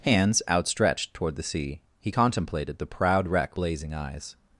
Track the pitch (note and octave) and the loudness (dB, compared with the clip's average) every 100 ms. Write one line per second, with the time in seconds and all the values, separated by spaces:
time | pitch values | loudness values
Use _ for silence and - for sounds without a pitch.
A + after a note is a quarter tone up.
0 | - G2+ G2 A2 - F2 F2 - G#2 - | 4 4 4 2 2 0 0 2 2 2
1 | - - E2+ C#2 - E2 C#2 D2 _ _ | -6 -4 -4 -4 -6 -4 -6 -8 _ _
2 | G#2+ B2+ B2 A#2 E2+ D#2+ C#2+ C#2+ D#2+ - | -4 2 2 2 -2 -4 -6 -6 -10 0
3 | F#2 F#2+ F#2 F2+ C#2 - F2 D#2 D#2 D#2 | 2 2 2 0 0 -2 -4 -4 -6 -6
4 | C#2+ C#2+ - - _ | -8 -10 -14 -20 _